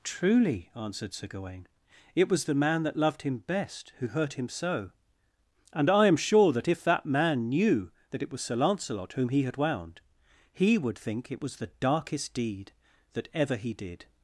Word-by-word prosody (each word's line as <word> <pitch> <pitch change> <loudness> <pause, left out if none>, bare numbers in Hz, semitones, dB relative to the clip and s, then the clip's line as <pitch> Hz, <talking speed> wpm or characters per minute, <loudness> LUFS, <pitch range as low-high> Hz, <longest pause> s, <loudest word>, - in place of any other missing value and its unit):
"Truly," 180 - +2
answered 110 -3 -8
Sir 100 - -8
Gawaine, 95 -2 -12 0.5
"it 185 - +5
was 180 -5 +1
the 150 -3 0
man 155 +3 +2
that 150 - -3
loved 155 0 +1
him 135 -4 -3
best 190 - -5
who 125 - -4
hurt 155 0 -2
him 125 -3 -5
so, 155 - -4 0.8
and 150 +3 +2
I 210 +2 +7
am 180 -6 +7
sure 205 +4 +6
that 120 +2 -3
if 170 -1 +1
that 170 -1 +3
man 140 -5 +1
knew 135 - +2 0.2
that - - -7
it - - -5
was - - -7
Sir 120 - -3
Lancelot 115 - -1
whom 130 -2 0
he 140 +3 +2
had 125 0 -5
wound, 95 - -3 0.5
he 210 +5 +4
would 115 - -4
think 115 +2 -7
it - - -8
was 135 -5 -6
the - - -8
darkest 150 +1 -1
deed 110 -6 -5 0.4
that - - -6
ever 145 -5 0
he 115 0 -6
did." 90 -6 -13
140 Hz, 195 wpm, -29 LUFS, 110-165 Hz, 0.8 s, I